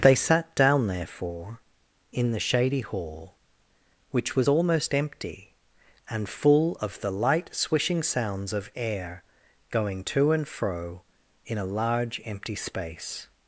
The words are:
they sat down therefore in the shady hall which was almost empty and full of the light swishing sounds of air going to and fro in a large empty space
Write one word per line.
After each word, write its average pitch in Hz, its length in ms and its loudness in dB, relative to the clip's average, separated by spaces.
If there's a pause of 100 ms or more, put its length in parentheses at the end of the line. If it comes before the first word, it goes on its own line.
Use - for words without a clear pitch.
they 135 140 10
sat - 400 2
down 135 320 6
therefore 87 720 -6 (520)
in 123 200 0
the 110 80 -2
shady 127 400 0
hall 82 560 -8 (720)
which - 260 -2
was 127 140 4
almost 160 480 2
empty - 640 -4 (520)
and 107 200 -2
full 156 480 4
of - 240 -6
the 101 100 -2
light 127 420 0
swishing 160 500 0
sounds 98 500 -2
of 101 240 -4
air 95 480 -6 (460)
going 101 340 -2 (100)
to 143 160 4
and 156 160 0
fro 87 560 -4 (420)
in 113 120 -4
a 98 80 -2
large 117 580 -2
empty 104 320 -6
space - 720 -8 (200)